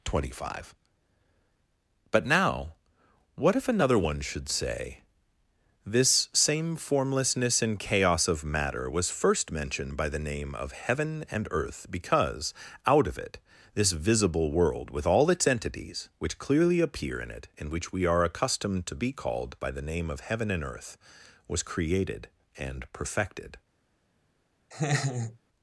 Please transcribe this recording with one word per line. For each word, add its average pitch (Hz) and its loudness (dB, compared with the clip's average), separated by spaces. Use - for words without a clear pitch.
Twenty 67 -2
five, - -10
But 104 4
now, 80 2
what 180 4
if 269 0
another 143 4
one 78 2
should 67 -6
say, 62 -4
"This 120 4
same 160 2
formlessness 135 2
and 110 0
chaos 92 4
of 78 0
matter 71 -2
was 85 0
first - 0
mentioned 71 -4
by 78 -2
the 73 -4
name 71 -6
of 65 -8
heaven 151 -2
and 107 -4
earth - -4
because, 92 -2
out 143 6
of - -4
it, - -12
this 101 2
visible 82 2
world 71 2
with 73 -4
all 117 6
its 180 2
entities - -4
which - -4
clearly 170 4
appear 67 -4
in 58 -10
it 55 -14
and 73 -6
which 85 -4
we 92 2
are 85 4
accustomed 95 -2
to - -8
be 123 -2
called 62 -4
by 65 -4
the 71 -8
name 82 -4
of 71 -6
heaven 110 -4
and 85 -2
earth - -12
was - -4
created 87 -2
and 65 -10
perfected"? - -6